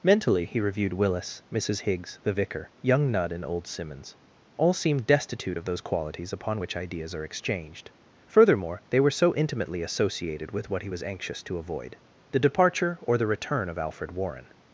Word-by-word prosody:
Mentally 190 Hz, -, +5 dB
he 115 Hz, -, -2 dB
reviewed 100 Hz, -2 st, 0 dB
Willis, 90 Hz, -2 st, -1 dB
Missus 105 Hz, -1 st, -1 dB
Higgs, 90 Hz, -4 st, -3 dB
the 105 Hz, -, +1 dB
vicar, 100 Hz, 0 st, -3 dB
young 130 Hz, +2 st, +4 dB
Nudd 90 Hz, -5 st, 0 dB
and 85 Hz, 0 st, -6 dB
old 85 Hz, 0 st, -5 dB
Simmons; 75 Hz, -5 st, -9 dB, 0.4 s
all 165 Hz, +4 st, +5 dB
seemed 150 Hz, -9 st, +1 dB
destitute 120 Hz, -, +2 dB
of 85 Hz, -, -8 dB
those 90 Hz, -1 st, -3 dB
qualities 80 Hz, +3 st, -4 dB
upon 110 Hz, -2 st, -4 dB
which 90 Hz, -, -4 dB
ideas 85 Hz, -2 st, -7 dB
are 75 Hz, -, -6 dB
exchanged. 80 Hz, 0 st, -6 dB, 0.3 s
Furthermore, 95 Hz, -, +6 dB
they 125 Hz, -, +5 dB
were 145 Hz, +1 st, +6 dB
so 175 Hz, +5 st, +4 dB
intimately 115 Hz, -, -1 dB
associated 80 Hz, -1 st, -2 dB
with -, -, -5 dB
what -, -, -3 dB
he 100 Hz, -, -8 dB
was 90 Hz, -2 st, -6 dB
anxious 100 Hz, -2 st, -6 dB
to 90 Hz, -, -5 dB
avoid, 85 Hz, +1 st, -9 dB, 0.3 s
the 135 Hz, -, +3 dB
departure 175 Hz, +3 st, +4 dB
or 120 Hz, 0 st, +3 dB
the 115 Hz, -2 st, +1 dB
return 100 Hz, -3 st, -1 dB
of 85 Hz, -, -7 dB
Alfred 80 Hz, +2 st, -5 dB
Warren. 85 Hz, -9 st, -6 dB
95 Hz, 185 wpm, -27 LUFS, 85-130 Hz, 0.4 s, Furthermore